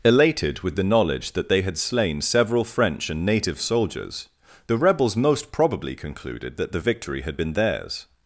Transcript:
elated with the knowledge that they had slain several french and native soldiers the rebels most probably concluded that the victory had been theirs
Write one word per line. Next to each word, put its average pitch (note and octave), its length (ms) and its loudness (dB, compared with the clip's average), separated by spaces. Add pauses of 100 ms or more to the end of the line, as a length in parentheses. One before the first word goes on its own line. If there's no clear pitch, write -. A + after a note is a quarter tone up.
elated A#2+ 580 4
with F2 140 -4
the F#2+ 80 0
knowledge F#2+ 500 2
that F2 140 -2
they F#2+ 140 4
had F#2+ 160 -4
slain F2 440 -2
several A#2 420 2
french G#2+ 480 -2
and D#2+ 120 -4
native G2 380 0
soldiers G2 680 -4 (360)
the A2+ 120 0
rebels C#3 380 4
most C3+ 360 2
probably G2 440 0
concluded B1+ 640 -10
that - 140 -4
the F#2 80 -2
victory D#2+ 460 -2
had D2 140 -6
been D#2+ 200 -4
theirs E2 520 -2 (180)